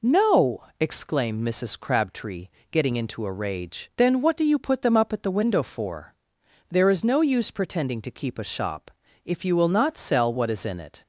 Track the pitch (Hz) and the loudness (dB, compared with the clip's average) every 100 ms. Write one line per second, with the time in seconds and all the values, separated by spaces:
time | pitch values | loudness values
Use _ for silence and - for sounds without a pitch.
0 | 233 330 440 330 135 107 - _ 156 - | 4 4 6 6 4 0 -12 _ -4 -4
1 | - 147 117 110 117 113 113 - - 123 | -2 0 0 -2 -2 -4 -8 -10 0 0
2 | 101 - 110 90 92 _ _ 160 139 120 | 0 -6 -10 -10 -12 _ _ 0 0 -2
3 | 113 - 104 95 101 95 87 - - - | -4 -6 -6 -4 -4 -4 -6 -12 -14 2
4 | 247 254 294 320 302 294 - 262 240 226 | 2 4 0 2 0 0 0 0 2 2
5 | 220 214 196 190 233 196 - - 101 80 | 2 -2 -2 0 2 0 -2 -6 -6 -6
6 | - _ _ _ _ _ _ 180 190 185 | -12 _ _ _ _ _ _ 2 4 4
7 | 226 277 311 254 220 - 185 170 131 117 | 2 2 2 0 -2 -4 -4 -2 -2 -4
8 | 123 - 135 - 104 - 95 76 - _ | -6 -6 -6 -6 -8 -4 -4 -4 -14 _
9 | _ _ - 175 185 175 170 196 285 - | _ _ -8 -6 0 2 4 2 0 -4
10 | - 131 120 120 117 107 107 90 76 - | 0 2 2 0 -2 -2 -4 -8 -10 -18